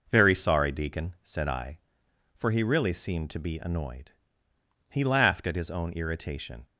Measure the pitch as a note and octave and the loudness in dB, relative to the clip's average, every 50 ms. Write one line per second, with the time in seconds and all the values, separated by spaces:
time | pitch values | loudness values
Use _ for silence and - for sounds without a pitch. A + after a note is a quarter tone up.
0 | _ - - A2+ G2+ G2 F#2 - - F2+ E2 D2 C#2+ D2 C#2 D2+ D2+ D2 - D#2+ | _ 4 6 8 8 8 6 4 4 4 4 4 4 2 0 -2 -4 -4 -4 -6
1 | D#2 F2 - _ _ - - D#2+ D2+ C#2+ C2 B1+ B1 C2 D2 - _ _ _ _ | -6 -6 -8 _ _ -8 -4 -4 -2 -2 -2 -6 -8 -10 -14 -16 _ _ _ _
2 | _ _ _ _ _ _ _ _ - A#2 A2 A2+ A2 A2 C#3 E3 B2+ F#2+ E2 - | _ _ _ _ _ _ _ _ -2 0 0 0 0 2 0 0 0 0 -2 -4
3 | - G2+ F2+ E2 D#2 D2+ - E2 D#2 E2+ D#2+ D#2 - F2 E2+ E2 D2+ C2 B1 C2 | -4 -4 -4 -4 -4 -4 -8 -6 -6 -6 -6 -4 -4 -4 -2 -2 -4 -6 -10 -14
4 | D2 - _ _ _ _ _ _ _ _ _ _ _ _ _ _ _ _ - C#3 | -16 -20 _ _ _ _ _ _ _ _ _ _ _ _ _ _ _ _ -4 -2
5 | C#3 C3 C3 C#3 B2+ G#2 F#2 - - F2+ D#2 F2+ E2 - E2 F2 E2+ E2 - E2 | 0 2 4 4 4 4 4 2 -4 -4 -2 -2 -4 -4 -4 -4 -4 -4 -4 -4
6 | E2 D#2+ E2 D#2+ - E2+ C#2+ C2+ - - B1 A#1 B1+ _ _ | -4 -4 -4 -4 -6 -8 -8 -8 -10 -12 -14 -16 -18 _ _